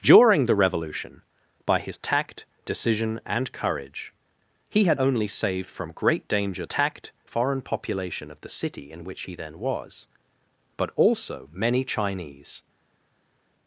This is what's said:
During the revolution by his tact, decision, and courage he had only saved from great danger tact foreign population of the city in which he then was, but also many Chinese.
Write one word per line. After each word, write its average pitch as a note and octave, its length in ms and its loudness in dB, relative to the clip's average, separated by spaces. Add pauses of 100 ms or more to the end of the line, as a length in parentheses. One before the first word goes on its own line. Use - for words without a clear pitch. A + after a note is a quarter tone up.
During F#3 440 8
the A2 80 4
revolution E2 640 0 (460)
by F#2 120 2
his - 200 -8
tact, - 480 -4 (180)
decision, A2 580 -2
and A#2 280 -4
courage C#2+ 640 -6 (540)
he G#3 180 2
had D#3 140 2
only B2+ 300 2
saved F#2+ 420 -2
from E2 220 -8
great A#2+ 380 0
danger G2 380 -2
tact - 480 -4 (120)
foreign C3+ 360 -2
population F#2+ 680 -6
of D2+ 120 -16
the - 80 -14
city D2+ 420 -6
in E2 140 -12
which F#2 180 -10
he F2+ 140 -10
then D#2+ 220 -12
was, F#2 480 -6 (720)
but F#2 200 0
also D3 560 0
many A#2+ 320 0
Chinese. F#2 760 -4 (1040)